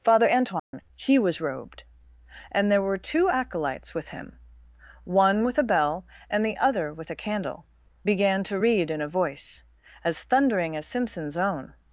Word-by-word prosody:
Father 230 Hz, 0 st, +6 dB
Antoine 255 Hz, 0 st, -1 dB
he 270 Hz, -1 st, +4 dB
was 175 Hz, -6 st, +1 dB
robed, 140 Hz, -4 st, -7 dB, 0.7 s
and 200 Hz, +1 st, +2 dB
there 200 Hz, -1 st, +5 dB
were 195 Hz, 0 st, -1 dB
two 335 Hz, -, +1 dB
acolytes 170 Hz, -, -2 dB
with -, -, -6 dB
him, -, -, -13 dB, 0.7 s
one 195 Hz, +3 st, +4 dB
with 250 Hz, +3 st, -1 dB
a 300 Hz, -, +4 dB
bell 170 Hz, -5 st, +1 dB, 0.2 s
and 210 Hz, +1 st, +1 dB
the 215 Hz, -2 st, -2 dB
other 165 Hz, -, +1 dB
with 160 Hz, +1 st, -11 dB
a 165 Hz, -, -7 dB
candle 210 Hz, -2 st, -5 dB, 0.4 s
began 195 Hz, -1 st, +2 dB
to 195 Hz, 0 st, -2 dB
read 205 Hz, -6 st, +2 dB
in 155 Hz, -1 st, -3 dB
a 150 Hz, -, -3 dB
voice 140 Hz, -, -1 dB, 0.4 s
as 170 Hz, -1 st, +2 dB
thundering 215 Hz, -, +2 dB
as 150 Hz, -, -5 dB
Simpson's 170 Hz, -9 st, -2 dB
own. 175 Hz, -, -2 dB
195 Hz, 165 wpm, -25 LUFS, 160-225 Hz, 0.7 s, Father